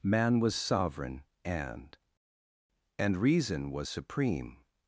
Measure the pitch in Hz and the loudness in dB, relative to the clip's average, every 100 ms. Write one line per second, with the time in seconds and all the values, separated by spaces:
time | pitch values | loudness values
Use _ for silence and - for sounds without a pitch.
0 | 98 110 117 120 113 - - 107 90 71 | 2 2 4 4 4 0 0 0 0 -2
1 | 65 67 - _ 87 85 67 58 69 - | -8 -8 -14 _ -4 -4 -4 -8 -14 -20
2 | _ _ _ _ _ _ _ _ _ - | _ _ _ _ _ _ _ _ _ -2
3 | 101 90 123 170 113 78 69 69 71 - | 0 2 4 4 2 -2 -4 -4 -6 -8
4 | 69 - 131 76 62 60 _ _ | -6 -2 -2 -2 -6 -14 _ _